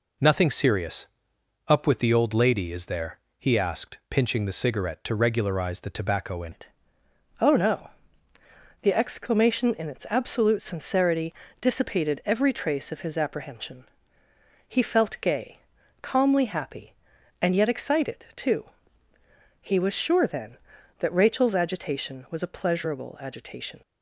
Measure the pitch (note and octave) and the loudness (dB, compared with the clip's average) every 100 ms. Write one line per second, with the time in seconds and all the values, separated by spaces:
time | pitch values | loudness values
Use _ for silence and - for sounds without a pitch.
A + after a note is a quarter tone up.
0 | _ _ D3 D3 E3+ - C3 G2+ E2 - | _ _ 2 4 2 4 2 2 -2 -4
1 | - _ _ _ _ _ - D3 - B2+ | -6 _ _ _ _ _ 0 2 2 2
2 | A#2 A#2 A#2 A2 B2 G#2+ F2 F2 - F2 | 4 2 2 2 2 2 -2 -6 -4 -4
3 | E2 - _ _ C#3 A2+ F2+ E2 - - | -6 -10 _ _ 0 2 0 -4 -8 -12
4 | _ - B2 A2 G2+ - B2+ G#2+ F2+ D#2+ | _ 0 0 -2 -2 0 0 0 -4 -6
5 | - G#2+ A#2 A2+ G2+ F#2+ F2+ F#2 - - | -6 0 2 2 -2 -2 -4 -6 -8 -6
6 | F#2+ G2 - F2 E2+ - - _ _ _ | -2 -2 -4 -8 -8 -14 -20 _ _ _
7 | _ _ _ _ C4+ C4+ G3 F#3+ - _ | _ _ _ _ 2 4 2 -2 -8 _
8 | _ _ _ - _ - - _ G3+ F#3+ | _ _ _ -20 _ -20 -20 _ 0 2
9 | B3 - - G#3+ A#3 - A#3+ - D#3+ - | 0 -4 0 4 4 2 0 0 -6 -8
10 | - A3+ B3 - G#3+ G#3+ - E3 - F#3 | -2 -2 0 2 2 2 -2 -6 -2 2
11 | F3+ E3 E3 - - _ B3 - - F#3+ | 2 0 -4 -10 -20 _ 0 0 0 0
12 | D3+ C#3+ - A3 C4+ B3+ - C#3 - D3+ | 0 -2 -2 0 0 0 -4 -4 -4 -6
13 | E3 D#3+ D3 D3 C#3 A#2 - B2+ - _ | -6 -4 -4 -4 -10 -12 -12 -14 -20 _
14 | _ _ _ _ _ _ _ C4 - A3+ | _ _ _ _ _ _ _ -2 2 2
15 | G#3+ - F#3 C#3+ - - _ _ _ _ | 2 0 -2 -2 -6 -18 _ _ _ _
16 | - C4 C#4 C#4 A#3 E3+ - A2+ - _ | 0 2 4 4 2 -2 -6 -14 -18 _
17 | _ _ _ _ F3+ F#3 G#3+ A#3+ - D#4 | _ _ _ _ 0 2 2 0 0 0
18 | - - - - C4+ E3 - _ _ _ | 0 -6 -16 -6 -2 -2 -4 _ _ _
19 | _ _ _ _ _ _ - F#3+ F#3+ - | _ _ _ _ _ _ -2 0 0 0
20 | - F4+ D#4+ C#3 A2 A#2+ _ - _ _ | 2 2 2 -2 -10 -18 _ -20 _ _
21 | D#3 F3 G#3+ - B3 F#3+ E3+ F#3 - C#3 | -2 4 4 4 2 2 0 -4 -4 -4
22 | - C3 B2+ D#3+ F3 - F3+ E3+ D#3+ C3+ | -6 -10 -10 -8 -8 -4 -2 -2 -2 -6
23 | B2 - C3+ C#3 - B2+ - - _ _ | -10 -10 -12 -12 -14 -10 -10 -12 _ _